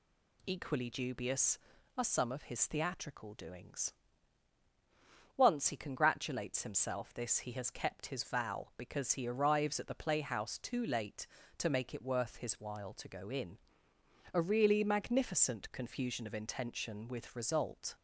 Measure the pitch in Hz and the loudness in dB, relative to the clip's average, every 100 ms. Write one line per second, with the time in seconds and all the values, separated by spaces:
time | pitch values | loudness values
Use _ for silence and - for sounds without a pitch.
0 | _ _ _ _ - 185 - 139 120 123 | _ _ _ _ -6 -4 -2 -2 -2 -4
1 | 127 127 123 135 - - - - _ - | -4 -2 -2 0 0 -2 -8 -20 _ -4
2 | 240 - 120 139 - 123 - 151 170 180 | 0 2 0 -2 -6 -2 -2 0 -2 -2
3 | - - 107 107 85 90 98 - - _ | -10 -10 -12 -10 -10 -10 -12 -8 -8 _
4 | _ _ _ _ _ _ _ _ _ _ | _ _ _ _ _ _ _ _ _ _
5 | - - - - 247 147 - 143 147 131 | -20 -20 -16 8 8 8 -2 -2 -6 6
6 | 151 - - 123 104 - 113 101 - 98 | 6 6 -2 -2 -2 -4 -4 -2 -2 -2
7 | 95 - 120 - - 120 120 - - - | -4 -6 -2 -2 -2 -4 -6 -2 -4 -4
8 | - 127 - 123 113 104 - - - 143 | -8 -6 -2 -2 -2 -6 -8 -12 -6 -4
9 | 127 - 120 123 147 151 147 - - 123 | -2 -2 -2 2 4 4 2 -2 -6 -4
10 | - 151 143 120 110 - - 247 220 120 | 0 0 0 -2 -2 -6 -4 -4 0 0
11 | 104 - - - - - 160 131 131 - | -2 -8 -14 -16 -20 -2 2 2 0 -6
12 | 127 127 120 - 117 - 107 104 101 110 | 0 0 0 -4 -8 -6 -6 -6 -6 -8
13 | 104 95 98 135 92 - - _ _ _ | -10 -8 -4 -4 -4 -8 -20 _ _ _
14 | _ - - 180 165 220 214 208 208 208 | _ -20 0 0 4 6 8 8 4 2
15 | - 247 254 160 - 110 - - 123 - | 2 2 2 4 4 4 -6 -6 -6 -2
16 | 123 - 107 110 110 - 120 - - 104 | -2 -2 -4 -4 -4 -4 -4 -4 -6 -6
17 | 117 120 - 120 113 160 110 107 - - | -6 -6 -6 -6 0 2 0 -4 -10 -8